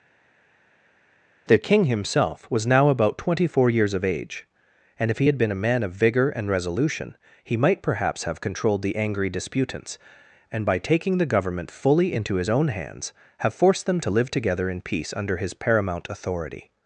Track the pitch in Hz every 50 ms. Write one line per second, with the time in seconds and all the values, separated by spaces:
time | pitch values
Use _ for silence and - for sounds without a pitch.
0 | _ _ _ _ _ _ _ _ _ _ _ _ _ _ _ _ _ _ _ _
1 | _ _ _ _ _ _ _ _ _ - 117 104 - - 202 214 190 131 120 104
2 | 98 - - 151 117 80 78 - - - 131 110 107 120 131 131 139 147 139 120
3 | 110 104 - - - 180 170 160 180 156 - 135 127 123 117 113 107 101 98 92
4 | 95 95 87 71 58 - - - - _ _ _ _ _ _ _ _ _ _ _
5 | 113 113 110 - 139 147 143 123 117 107 101 95 98 117 123 127 113 92 92 98
6 | 113 117 113 127 131 143 - 117 104 101 98 92 87 90 85 104 147 156 - -
7 | - 60 - _ _ _ _ _ _ - 120 110 127 165 170 170 - 156 113 104
8 | 101 82 73 - - 85 80 - - 107 92 - - 113 104 98 98 98 - 107
9 | 110 107 104 98 98 95 90 92 - - - 131 131 - - 82 - - - -
10 | _ - - - _ _ _ _ _ _ - 113 107 101 95 90 - - 160 165
11 | - 190 185 180 175 135 117 101 92 92 90 87 85 78 - - - 135 147 165
12 | 180 190 170 139 104 - 101 90 90 107 110 131 165 151 98 90 78 55 50 60
13 | - - _ _ _ _ _ _ - 113 - - 180 185 185 - - - 180 175
14 | - 104 95 226 202 135 - 143 113 101 90 87 92 92 92 90 - - 107 82
15 | 76 - - 110 101 98 95 85 98 87 - _ - 120 113 107 101 95 87 87
16 | - - 98 - - 104 90 85 80 67 60 - - _ _ _ _